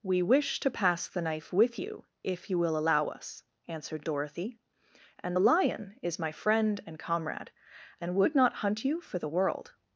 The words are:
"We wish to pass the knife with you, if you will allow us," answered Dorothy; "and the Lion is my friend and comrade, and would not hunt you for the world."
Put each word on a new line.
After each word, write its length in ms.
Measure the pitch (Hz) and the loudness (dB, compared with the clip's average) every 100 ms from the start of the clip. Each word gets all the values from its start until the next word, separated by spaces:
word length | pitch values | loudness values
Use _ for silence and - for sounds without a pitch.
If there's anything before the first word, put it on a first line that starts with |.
"We 200 | 190 180 | 2 2
wish 360 | 175 277 285 - | 4 4 4 -2
to 100 | 277 | -2
pass 360 | - 185 175 - | 2 0 0 -4
the 140 | 180 | -4
knife 320 | 165 156 - | -2 -4 0
with 260 | 175 240 - | 4 4 2
you, 280 | - - _ _ | -6 -8 _ _
if 260 | - 180 - | -6 -4 -2
you 80 | 175 | 0
will 200 | 170 156 | 2 2
allow 300 | 160 151 147 | 2 2 0
us," 360 | - - - _ _ - | -6 -14 -16 _ _ -10
answered 360 | 160 - 156 | -10 -6 -6
Dorothy; 540 | 165 143 147 - 208 - _ _ _ _ - - | -4 -2 -4 -4 -6 -8 _ _ _ _ -20 -10
"and 140 | 175 | -2
the 60 | 180 | 2
Lion 560 | 202 339 294 - 185 - | 4 4 2 -2 -10 -6
is 160 | 175 165 | -6 -4
my 120 | 160 | -6
friend 500 | - 214 220 214 202 | -2 2 2 2 -2
and 140 | - 156 | -6 -10
comrade, 520 | - 170 160 - - _ - - - - | -2 -2 -2 -8 -12 _ -20 -20 -20 -8
and 160 | 175 | -2
would 200 | 180 202 | 2 4
not 200 | 302 254 | 4 2
hunt 300 | - 202 220 | 2 -2 0
you 160 | 269 339 | -2 -2
for 180 | - 170 | -4 -4
the 100 | 151 | -2
world." 440 | 165 190 - - _ _ | 0 0 -2 -10 _ _